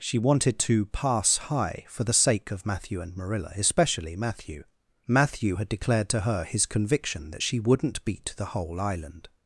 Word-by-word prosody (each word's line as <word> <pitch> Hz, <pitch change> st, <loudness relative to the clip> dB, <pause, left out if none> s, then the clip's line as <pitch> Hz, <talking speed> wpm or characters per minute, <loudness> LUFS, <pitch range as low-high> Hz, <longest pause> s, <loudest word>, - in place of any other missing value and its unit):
She -, -, -1 dB
wanted 130 Hz, -1 st, +3 dB
to 110 Hz, -3 st, +2 dB
"pass 120 Hz, -2 st, +3 dB
high" -, -, -4 dB
for -, -, -5 dB
the 120 Hz, -, -2 dB
sake 115 Hz, -3 st, +5 dB
of 100 Hz, -3 st, -9 dB
Matthew 100 Hz, -1 st, -5 dB
and 90 Hz, +1 st, -12 dB
Marilla 95 Hz, -2 st, -6 dB
especially 100 Hz, -, +2 dB
Matthew. 100 Hz, -9 st, -7 dB, 0.4 s
Matthew 125 Hz, -7 st, +2 dB
had 110 Hz, -, -5 dB
declared 110 Hz, 0 st, 0 dB
to 115 Hz, -, +1 dB
her 105 Hz, -8 st, -2 dB
his 100 Hz, +5 st, +2 dB
conviction 105 Hz, -, -2 dB
that -, -, -4 dB
she 125 Hz, -, 0 dB
"wouldn't 125 Hz, +2 st, +1 dB
beat 110 Hz, -5 st, -6 dB
the -, -, -7 dB
whole 85 Hz, +1 st, -6 dB
Island." 85 Hz, -4 st, -6 dB
105 Hz, 180 wpm, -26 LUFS, 90-120 Hz, 0.4 s, sake